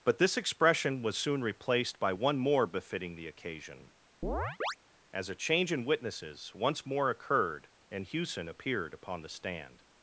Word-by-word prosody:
But - - +4
this 185 +2 +5
expression 150 -6 +4
was 110 -2 0
soon 140 -3 +1
replaced 120 +3 +1
by 95 - +2
one 135 +9 +2
more 140 +2 +5
befitting 90 -2 -6
the 85 0 -10
occasion, 80 -3 -11 1.2
as 95 0 -4
a - - -4
change 170 - +3
in 130 -7 -1
witnesses 75 -2 -2
once 150 +1 0
more 135 0 +1
occurred - - +1 0.2
and 95 0 -6
Hewson 155 - -3
appeared - - -3
upon - - -9
the - - -13
stand. 80 -9 -8
120 Hz, 155 wpm, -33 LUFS, 90-145 Hz, 1.2 s, this